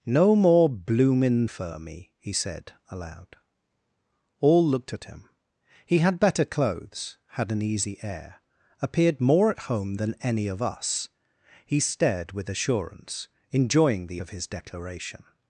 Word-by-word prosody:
"No 170 - +5
more 170 -5 +7
bloomin' 125 - +2
fur 85 -7 -8
me," 80 +3 -16
he 100 - -10
said, - - -4 0.2
aloud. 90 -1 -14 1.0
All 165 +4 +6
looked 130 -4 -1
at - - -9
him. - - -19 0.6
He 175 - +3
had 180 +1 +2
better 200 -5 +4
clothes, 130 - -4
had - - -5
an 105 -1 -2
easy 105 -2 -3
air, 100 -3 -11 0.4
appeared 170 -5 +1
more 165 - +5
at - - -8
home 100 -5 -4
than 110 +2 -4
any 110 -5 -2
of 95 -2 -6
us; - - -3 0.6
he 145 - 0
stared 105 - 0
with 100 0 -8
assurance, 100 -1 -4 0.2
enjoying 130 - +3
the 85 0 -10
of 90 - -11
his 90 -5 -7
declaration. 90 0 -11
115 Hz, 145 wpm, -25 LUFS, 95-150 Hz, 1.0 s, more